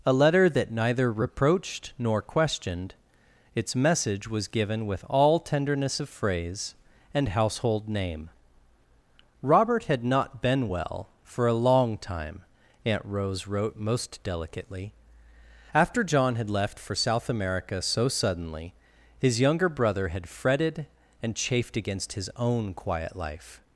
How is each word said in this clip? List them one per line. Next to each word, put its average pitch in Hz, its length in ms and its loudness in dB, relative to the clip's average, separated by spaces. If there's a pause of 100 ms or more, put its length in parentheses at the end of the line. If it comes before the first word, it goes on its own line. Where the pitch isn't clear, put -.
A 131 100 4
letter 160 360 6
that 135 220 0
neither 117 420 2
reproached 135 840 0
nor 110 240 0
questioned, 92 720 -2 (580)
its - 220 -4
message 127 520 0
was 107 200 -4
given 110 400 -2
with 98 200 -6
all 147 320 4
tenderness 139 600 -2
of 143 100 -8
phrase 90 640 -4 (400)
and 143 160 0
household 107 580 0
name. 87 440 -4 (1120)
Robert 214 400 4
had 127 200 0
not 123 380 0
been 123 300 2
well 90 400 -6 (120)
for - 260 0
a 117 120 4
long 123 380 4
time, 80 460 -8 (420)
Aunt 107 180 2
Rose 98 420 -4
wrote 101 320 -2
most 110 460 -4
delicately. 92 720 -8 (800)
After 175 300 4
John 135 320 2
had 113 160 -2
left 101 280 -2
for - 160 -8
South 117 360 0
America 92 500 -2
so 113 260 0
suddenly, 85 680 -2 (420)
his 120 240 2
younger 160 280 4
brother 107 400 0
had 90 200 -6
fretted 156 560 -2 (380)
and 113 120 -4
chafed - 400 -2
against 98 380 -4
his 95 240 -6
own 120 380 0
quiet 82 420 -4
life. 78 460 -10 (120)